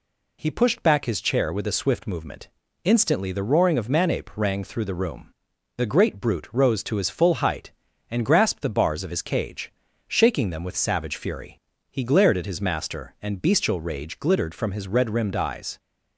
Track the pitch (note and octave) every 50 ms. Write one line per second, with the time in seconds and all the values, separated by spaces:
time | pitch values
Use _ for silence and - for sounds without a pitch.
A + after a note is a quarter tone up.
0 | _ _ _ _ _ _ _ _ - D3+ - - A#3 B3 - - _ E3 D3+ D3
1 | - - G#2+ - - - - B2 F2+ D#2 F2 G2 F#2+ G#2 - - - C#3 B2 -
2 | - G#2 F#2 E2 D#2 D2 A1 - - _ _ _ _ _ _ _ _ F3+ A3+ G#3+
3 | - - D3 F#2 G2 F#2+ F2+ G2 G2 A2 C#3 E3+ F3+ F#3 E3 B2 G#2+ A2+ C3+ D#3+
4 | F#3 E3+ A2+ D2+ - - - G#2+ G#2+ G2+ G2 G2+ F#2+ - - A2+ G#2+ F#2 F2+ E2+
5 | F#2 E2+ C2+ A1+ G#1 - _ _ _ _ _ _ _ _ _ - B2 G#2+ A2+ E3
6 | G#3 A3+ - G2+ - A#2+ F#2+ D#2 - - - B2 C3+ B2+ A2+ G#2 - - A2+ G2+
7 | F#2 - - - E3+ F3+ D#3+ - D3 A2 D2+ - - - _ _ _ _ _ _
8 | _ _ A#2 B2 A2+ A2+ D3+ F#3 A3 G#3 - _ - B2 G2+ A2+ G2+ E2 D2+ E2
9 | F#2 E2 E2+ - - - - A#2+ D#2 A1+ - - - - _ _ _ _ _ _
10 | _ _ - - A3 B3 A#3+ D#3+ A#2 F#2+ E2 D#2+ F2 F#2 - - - - G2 E2+
11 | D#2 D2+ - - - G2 D#2 C2+ - - - _ _ _ _ _ _ _ _ C#3
12 | B2 A#2 C#3 F3+ G#3 E3 G2+ F#2 E2+ G2 F2+ D#2 G2+ F#2 E2 D#2 - - - D2+
13 | C2 - _ _ - G#2 G2+ F2+ - E3 G3+ - - - G2 F2 D#2 E2+ D2+ C#2+
14 | D2 D#2+ - _ - D#3 F#3+ C#3+ F2+ D#2+ - - - G#2 F#2+ G#2+ G2 F#2 F#2+ B2
15 | B2+ A2+ G#2 A#2 A2+ G2+ F2+ G2 E2 D2 A#1 - - - - _ _ _ _ _
16 | _ _ _